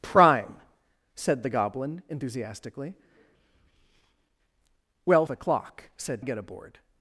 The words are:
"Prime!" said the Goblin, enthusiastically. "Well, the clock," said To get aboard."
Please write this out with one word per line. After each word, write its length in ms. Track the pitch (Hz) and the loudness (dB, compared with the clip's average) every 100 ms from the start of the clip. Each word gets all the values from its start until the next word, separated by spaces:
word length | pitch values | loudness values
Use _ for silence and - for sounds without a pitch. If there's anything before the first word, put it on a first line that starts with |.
"Prime!" 560 | - 202 170 131 - - - _ _ _ _ | 4 8 8 6 -2 -16 -20 _ _ _ _
said 280 | - - 135 | -6 -2 -2
the 60 | 117 | -2
Goblin, 540 | 117 104 127 139 165 - | 0 -2 -2 -8 -10 -12
enthusiastically. 880 | 151 127 123 110 104 120 143 143 196 _ _ _ _ _ _ _ _ _ _ _ _ _ _ _ _ _ _ _ _ | -10 -8 -8 -10 -12 -14 -12 -12 -14 _ _ _ _ _ _ _ _ _ _ _ _ _ _ _ _ _ _ _ _
"Well, 220 | - 170 160 | 4 4 4
the 100 | 131 | -4
clock," 540 | - 131 - - - - | -2 -2 -2 -20 -20 -14
said 260 | - 117 | -8 -8
To 40 | |
get 140 | 139 110 | -6 -8
aboard." 400 | 95 92 80 - _ _ | -10 -16 -18 -20 _ _